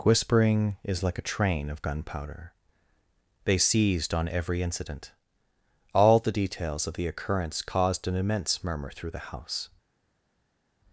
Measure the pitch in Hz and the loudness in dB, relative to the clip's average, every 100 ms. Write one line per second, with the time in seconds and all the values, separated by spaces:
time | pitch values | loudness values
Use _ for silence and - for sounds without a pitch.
0 | 113 113 - 113 110 107 107 95 98 90 | 6 4 4 4 6 4 2 -2 -4 0
1 | 92 - - - 101 80 73 76 76 73 | 0 -2 -6 0 0 0 -4 -6 -4 -4
2 | 80 73 71 73 80 _ _ _ _ _ | -6 -8 -10 -12 -16 _ _ _ _ _
3 | _ _ _ _ - 92 - 110 104 87 | _ _ _ _ 0 2 4 4 4 2
4 | - 85 82 87 85 87 87 - - 69 | 0 -2 0 -2 -2 -2 -2 -4 -8 -10
5 | - _ _ _ _ _ _ _ _ 95 | -14 _ _ _ _ _ _ _ _ 6
6 | 107 113 113 104 98 - 82 76 - 78 | 8 6 4 -2 -4 -2 -4 -4 -6 -4
7 | 85 - - 98 85 - - 95 92 90 | -6 -6 -4 -2 -2 -6 -4 0 0 0
8 | - 92 98 107 - - 90 78 71 - | -2 -2 0 -2 -2 -4 -4 -6 -8 -10
9 | 82 80 - - - - - _ _ _ | -10 -10 -10 -12 -8 -10 -10 _ _ _
10 | _ _ _ _ _ _ _ _ _ | _ _ _ _ _ _ _ _ _